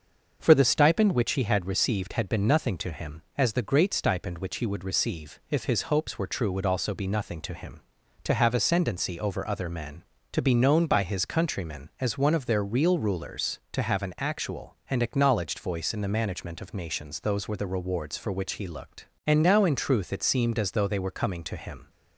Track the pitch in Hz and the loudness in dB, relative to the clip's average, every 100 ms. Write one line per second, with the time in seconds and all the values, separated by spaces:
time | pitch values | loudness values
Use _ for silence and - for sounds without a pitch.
0 | _ _ _ _ - 139 127 - 151 170 | _ _ _ _ 6 8 8 6 4 6
1 | 214 123 - - 107 104 90 92 - 101 | 4 4 0 0 2 2 2 0 0 0
2 | 90 - 98 107 104 151 - 92 90 78 | 0 -2 0 2 2 2 0 -4 -6 -6
3 | 78 76 _ - 123 - 107 139 196 - | -8 -8 _ 0 0 0 2 2 2 2
4 | 127 92 95 85 90 - 110 98 92 - | 0 0 -2 -4 -6 -2 -2 -2 -2 -2
5 | 120 82 76 - _ 139 - 117 - 151 | -2 -4 -10 -16 _ -2 0 -2 2 0
6 | - - 98 - 107 92 92 92 - 95 | 0 -6 -4 -2 0 0 0 0 -2 -2
7 | 95 104 - 82 - 82 76 - _ _ | -2 -2 -2 -8 -8 -8 -10 -14 _ _
8 | _ _ - 117 120 117 - 175 135 90 | _ _ -2 2 4 2 2 2 0 -2
9 | - 87 104 95 - 101 87 85 73 80 | -6 -2 -2 -2 -4 -2 -2 -4 -8 -12
10 | _ _ _ - 131 120 131 156 160 101 | _ _ _ 0 4 4 6 4 4 0
11 | 90 95 - - 170 - 85 73 - _ | 0 -4 -2 0 0 -2 -6 -8 -14 _
12 | 127 - 139 160 123 107 101 120 165 175 | -4 0 0 0 2 0 2 2 2 2
13 | 110 90 76 - - - _ - 110 101 | 2 0 -4 -6 -6 -6 _ -4 0 0
14 | 95 - 143 151 - 80 - _ _ 127 | -2 -4 -6 -4 -6 -8 -10 _ _ -2
15 | 117 131 139 110 87 - 98 82 - 107 | 0 2 2 2 0 -4 -4 -4 -4 -2
16 | 101 107 110 90 - 82 - 98 82 - | 0 0 -2 -4 -8 -10 -8 -6 -6 -6
17 | 76 - 107 101 - 104 98 92 92 90 | -8 -4 -2 -2 -2 -4 -2 -2 0 -2
18 | 76 - 110 95 95 - 92 76 - - | -2 -6 -4 -2 -4 -4 -6 -6 -12 -18
19 | - _ - 151 165 208 190 135 - 120 | -20 _ 2 4 6 6 4 0 2 0
20 | 90 98 - 131 120 113 101 110 101 101 | 0 -2 0 2 2 0 0 0 0 0
21 | 95 - 113 87 80 90 - 67 - _ | -2 -2 -4 -4 -6 -8 -8 -12 -16 _
22 | _ | _